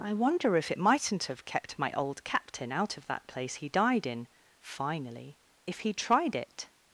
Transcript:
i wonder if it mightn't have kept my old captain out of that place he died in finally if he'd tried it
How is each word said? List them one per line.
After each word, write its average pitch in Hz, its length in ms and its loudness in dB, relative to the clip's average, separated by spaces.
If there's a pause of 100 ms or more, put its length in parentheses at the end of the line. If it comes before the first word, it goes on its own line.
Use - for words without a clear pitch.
i 208 100 -4
wonder 240 420 4
if - 160 4
it - 80 -2
mightn't 208 460 4
have - 200 -8
kept - 320 -4
my 139 140 -2
old 139 320 -2
captain - 480 -2
out 180 260 -2
of 143 80 -16
that - 220 -6
place - 340 -6
he 147 80 -6
died 220 380 4
in 120 200 -6 (320)
finally 135 800 -6 (300)
if 180 140 -8
he'd 214 180 -2
tried 277 360 4
it - 360 -8 (240)